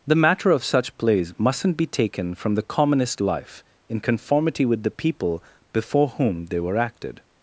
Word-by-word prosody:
The 155 - +5
matter 160 +5 +5
of 140 -7 +4
such 125 -1 0
plays 100 -7 +1
mustn't 160 +7 +1
be 165 - +1
taken 100 - -2
from 105 +3 -2
the 105 - 0
commonest 135 -2 +1
life, 100 - -3 0.3
in 110 -1 -3
conformity 145 +6 +1
with 115 -3 0
the 110 - 0
people 85 - -3 0.3
before 140 +6 +2
whom 110 - -1
they 85 +1 -3
were 90 +4 -2
acted. 120 0 -4
120 Hz, 180 wpm, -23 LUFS, 105-145 Hz, 0.3 s, The